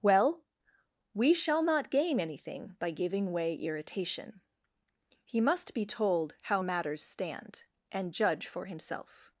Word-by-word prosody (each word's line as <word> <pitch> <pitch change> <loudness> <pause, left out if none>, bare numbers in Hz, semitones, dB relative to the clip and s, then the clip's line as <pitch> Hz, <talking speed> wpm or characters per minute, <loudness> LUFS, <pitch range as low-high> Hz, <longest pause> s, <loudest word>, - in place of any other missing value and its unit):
'Well, 225 - +6 0.7
we 240 +10 +6
shall 325 -2 +3
not 315 -3 +2
gain 290 +1 +3
anything 175 - -7
by 175 - -1
giving 185 +3 -1
way 165 -1 0
irritation. 160 +5 -4 0.8
He 230 -3 0
must 355 +9 +2
be 225 -5 -1
told 185 -8 0
how 200 -2 +2
matters 175 -5 -1
stand, 465 - -2 0.3
and 185 -3 -4
judge 210 +6 +2
for - - -8
himself.' 175 -5 -7
195 Hz, 135 wpm, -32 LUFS, 170-265 Hz, 0.8 s, Well